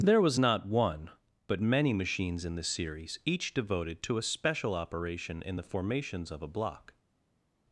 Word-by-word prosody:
There 215 +3 +9
was 155 -10 +5
not 115 -7 +5
one, 100 -8 +1 0.4
but 100 - -1
many 130 +5 +5
machines 90 -3 -1
in 85 0 -5
the 85 - -6
series, 80 -2 -3
each 170 +2 0
devoted 90 - -2
to 120 -3 0
a - - 0
special 155 -2 +1
operation 85 0 -5
in 95 -1 -6
the 90 - -6
formations 100 - -3
of 80 - -9
a 80 - -7
block. 75 - -6
95 Hz, 170 wpm, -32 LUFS, 85-125 Hz, 0.4 s, There